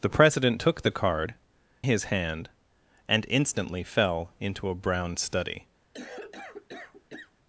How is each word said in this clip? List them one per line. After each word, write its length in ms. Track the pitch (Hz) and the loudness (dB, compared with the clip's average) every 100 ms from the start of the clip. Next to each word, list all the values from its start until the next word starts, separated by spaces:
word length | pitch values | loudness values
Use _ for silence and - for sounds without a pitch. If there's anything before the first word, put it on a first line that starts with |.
The 80 | 101 | 2
president 520 | - 151 143 127 113 | 6 6 6 0 2
took 220 | 165 - | 0 2
the 100 | 117 | -2
card 420 | - 98 80 80 - _ _ _ _ | 2 0 2 -2 -8 _ _ _ _
his 240 | 127 107 | 0 0
hand 440 | - 98 82 80 - _ _ _ _ _ - | 2 0 0 -4 -10 _ _ _ _ _ 0
and 160 | 110 - | 0 2
instantly 560 | 127 147 - - 90 | 0 2 -2 -4 -6
fell 480 | 87 - 98 82 85 _ | -2 2 2 2 -6 _
into 300 | 101 98 98 | -6 -4 -4
a 60 | |
brown 420 | 92 98 90 87 87 | -2 -2 -2 -2 -6
study. 500 | - 95 87 - - _ _ - - - - - 784 415 _ - - - _ - 784 _ | -4 -4 -4 -8 -14 _ _ -16 -14 -14 -16 -16 -16 -18 _ -18 -18 -20 _ -20 -20 _